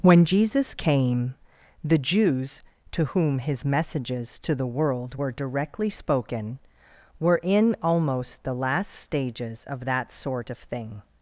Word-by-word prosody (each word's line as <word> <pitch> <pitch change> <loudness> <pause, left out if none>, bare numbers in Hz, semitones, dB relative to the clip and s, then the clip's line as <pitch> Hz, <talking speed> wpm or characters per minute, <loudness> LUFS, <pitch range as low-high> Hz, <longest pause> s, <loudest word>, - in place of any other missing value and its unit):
When 175 -2 +10
Jesus 220 - +3
came, 130 -4 +1 0.5
the 160 +1 +4
Jews, 140 -4 +2 0.3
to 165 - +1
whom 150 -3 +1
His 135 0 -3
messages 135 -5 -2
to 155 - 0
the 130 -2 -2
world 125 -1 -2
were 140 -1 -2
directly 140 - -3
spoken, 125 - -2 0.6
were 170 +1 +4
in 210 +5 +4
almost 150 -7 0
the 130 - -3
last 130 +10 -1
stages 120 -5 -5
of 130 -3 -8
that 130 -1 -1
sort 125 -3 -5
of - - -11
thing. 110 -3 -9
135 Hz, 140 wpm, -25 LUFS, 125-165 Hz, 0.6 s, When